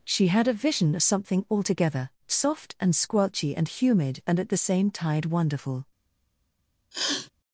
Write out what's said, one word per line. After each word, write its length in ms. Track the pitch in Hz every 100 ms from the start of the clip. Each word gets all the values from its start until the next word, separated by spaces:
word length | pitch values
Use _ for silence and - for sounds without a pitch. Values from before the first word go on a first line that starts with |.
She 240 | - - 185
had 200 | 208 240
a 60 |
vision 420 | 208 302 302 156
of 80 | 180
something 440 | - 196 196 185 -
altogether 640 | 208 190 185 165 139 131 _ -
soft 480 | - 277 311 - -
and 140 | 185
squelchy 640 | 165 - 220 196 - 147
and 120 | 143
humid 560 | 160 - 254 208 139 131 -
and 120 | 175
at 100 | 185
the 80 |
same 360 | 185 - 185 202
tide 360 | - 165 151 160
wonderful. 580 | 170 160 143 135 131 - _ _ _ _ _ _ _ _ _ _ - - 277 - _ _